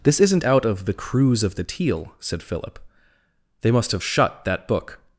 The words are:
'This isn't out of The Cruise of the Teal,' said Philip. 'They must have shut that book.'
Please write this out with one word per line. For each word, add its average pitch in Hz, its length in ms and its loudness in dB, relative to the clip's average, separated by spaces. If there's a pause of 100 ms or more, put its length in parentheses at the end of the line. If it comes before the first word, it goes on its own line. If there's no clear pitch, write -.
'This 147 160 4
isn't 190 260 4
out 131 220 4
of 98 200 -2
The 101 80 -2
Cruise 123 500 2
of 98 120 -2
the - 80 -6
Teal,' 90 580 -4
said - 240 -8
Philip. - 360 -8 (840)
'They 113 100 2
must 120 200 2
have 95 120 -4
shut - 440 -2
that 92 220 -4
book.' - 320 -4 (200)